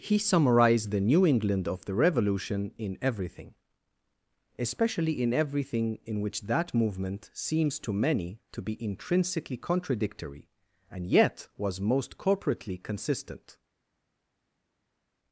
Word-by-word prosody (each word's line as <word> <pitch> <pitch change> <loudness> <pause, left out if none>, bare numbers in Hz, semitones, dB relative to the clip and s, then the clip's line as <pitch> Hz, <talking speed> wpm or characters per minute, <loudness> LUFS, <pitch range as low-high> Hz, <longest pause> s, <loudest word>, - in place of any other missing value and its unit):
He 210 - +3
summarized 120 - +5
the 100 0 0
new 150 - +5
England 105 - +2
of 95 +1 -4
the 95 - -5
Revolution 100 - +1
in 100 -4 -5
everything, 105 -9 -4 1.0
especially 160 - 0
in 120 -1 +2
everything 135 -6 -1
in 105 -2 -3
which 105 0 -3
that 165 +12 -1
movement 100 -3 -2
seems 155 -3 0
to 105 - -4
many 100 - 0
to - - -8
be 110 +1 -6
intrinsically 165 - -1
contradictory 110 - -3 0.4
and 90 -1 -8
yet - - +4
was 100 -2 -3
most 120 +6 -1
corporately 145 - -1
consistent. 105 -1 -6
115 Hz, 120 wpm, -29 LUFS, 100-150 Hz, 1.0 s, summarized